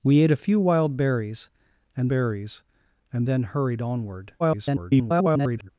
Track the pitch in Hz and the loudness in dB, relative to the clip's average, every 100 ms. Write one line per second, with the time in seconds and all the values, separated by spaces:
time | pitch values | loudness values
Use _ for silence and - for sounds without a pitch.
0 | 135 147 160 147 - 208 185 165 156 131 | 4 6 6 2 2 2 2 2 0 0
1 | 135 123 107 110 - _ _ _ _ - | 0 0 -4 -8 -12 _ _ _ _ -4
2 | 127 131 120 104 104 - _ _ _ _ | 0 0 0 -4 -8 -14 _ _ _ _
3 | _ 120 120 131 120 143 131 120 120 123 | _ -4 0 0 -2 -2 -2 -2 -4 -4
4 | 107 92 98 _ 165 107 139 139 87 135 | -6 -10 -16 _ -2 0 -2 -4 2 2
5 | 117 170 185 151 139 117 98 | 2 2 2 2 0 -4 -8